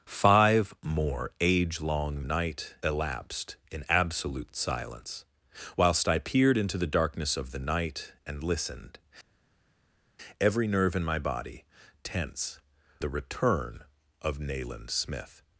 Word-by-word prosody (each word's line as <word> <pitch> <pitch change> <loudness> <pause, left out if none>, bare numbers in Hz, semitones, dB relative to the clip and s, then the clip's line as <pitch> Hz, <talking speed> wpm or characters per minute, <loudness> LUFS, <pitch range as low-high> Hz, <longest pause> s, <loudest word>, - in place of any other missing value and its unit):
Five 105 +1 +6
more 75 -5 -2
age 85 -1 +3
long 75 -2 -3
night 75 +1 -3
elapsed 75 -4 -3 0.2
in - - -8
absolute 90 -2 +1
silence, - - -3 0.5
whilst 85 -3 +5
I 80 -1 +4
peered 130 +6 +4
into 100 -3 0
the 90 - 0
darkness 80 -1 +1
of 65 -2 -7
the 70 - -7
night 80 +3 -3
and 75 0 -8
listened, 85 -2 -4 1.4
every 110 +3 +3
nerve 95 -3 +2
in 95 - 0
my 80 -1 -1
body 70 - -6 0.4
tense, - - -4 0.4
the - - -3
return - - -1 0.4
of 75 -2 -3
Nayland 65 -4 -7
Smith. - - -3
80 Hz, 120 wpm, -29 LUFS, 75-90 Hz, 1.4 s, Five